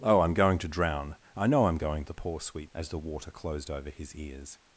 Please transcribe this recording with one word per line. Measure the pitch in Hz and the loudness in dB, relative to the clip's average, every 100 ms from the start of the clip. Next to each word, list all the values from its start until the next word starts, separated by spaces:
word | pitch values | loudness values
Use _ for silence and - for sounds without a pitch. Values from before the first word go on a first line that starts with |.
"Oh, | 110 104 | 6 6
I'm | 85 | 6
going | 85 95 90 | 6 6 4
to | 82 | -2
drown! | 80 85 73 73 73 _ | 0 0 0 -6 -12 _
I | 98 | -2
know | 107 143 104 | 2 4 4
I'm | 80 | 2
going | 78 76 73 | -2 -4 -6
the | |
poor | - 90 80 | -8 -6 -6
sweet | - 80 76 | -8 -12 -10
as | - 78 | -10 -8
the | 82 | -8
water | 80 76 - | -6 -8 -10
closed | - 85 76 76 | -10 -6 -6 -6
over | 71 71 | -8 -8
his | - 73 | -12 -14
ears. | 78 73 67 71 - _ | -12 -12 -12 -16 -20 _